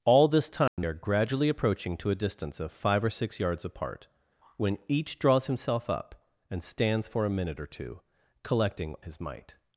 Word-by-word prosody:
All 135 +6 +9
this 155 0 +3
time 150 - +1
are 80 - -1
gradually 110 - +2
approaching 100 - 0
to 105 - -2
a - - +3
distance 95 -7 -5
of 80 +2 -6
five 100 0 +2
or 115 - +3
six 110 0 -4
yards 85 -4 -1
apart, - - -8 0.5
when 100 -1 +1
each 150 +2 0
draws 130 -2 +5
himself 120 -3 -1
up, - - -3 0.4
and 90 -2 -5
stands 110 +2 0
for 110 -1 0
a 105 - +1
minute 90 -7 -2
or - - -8
two," - - -12 0.4
collecting 100 -10 0
his 80 -2 -13
might." 75 -7 -10
105 Hz, 185 wpm, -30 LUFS, 90-130 Hz, 0.5 s, All